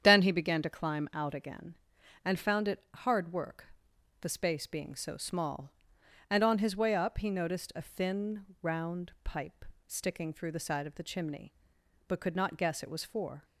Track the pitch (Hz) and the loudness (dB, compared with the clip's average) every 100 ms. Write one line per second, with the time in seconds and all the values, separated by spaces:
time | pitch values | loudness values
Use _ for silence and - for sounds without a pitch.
0 | 202 202 190 170 160 160 156 - 160 151 | 12 10 8 4 2 2 0 -2 -2 -2
1 | 147 156 147 143 139 - 165 165 _ _ | -2 -2 -2 -4 -8 -12 -14 -16 _ _
2 | - - 185 185 - 208 208 - _ - | -20 -6 -2 0 2 2 0 -2 _ -4
3 | 254 226 170 175 - - - - _ _ | 2 2 0 -4 -4 -10 -20 -20 _ _
4 | _ _ 165 - 175 151 - 156 147 - | _ _ -8 -2 0 0 -4 -8 -8 -10
5 | - - - 180 156 139 139 _ _ _ | -10 -8 -4 -2 -2 -4 -12 _ _ _
6 | - - - 202 220 220 214 190 220 196 | -20 -20 0 4 6 4 2 2 2 4
7 | 185 - 208 185 170 180 - 160 - - | 2 0 -2 0 0 -2 -4 -10 -12 -2
8 | 185 196 208 214 196 185 165 165 165 175 | 0 0 -2 -6 -10 -4 -2 0 -2 -4
9 | 175 - - 160 143 _ - - _ - | -8 -8 -6 -6 -8 _ -16 -16 _ -4
10 | 190 - 160 156 165 160 - 147 147 - | -4 -4 -8 -6 -6 -6 -2 -4 -4 -10
11 | 165 190 160 143 - _ _ _ _ _ | -6 -4 -4 -6 -12 _ _ _ _ _
12 | _ 180 190 175 190 160 170 151 - 156 | _ -2 0 0 -2 0 0 0 -8 -8
13 | - 220 175 139 - _ | -6 -4 -4 -8 -18 _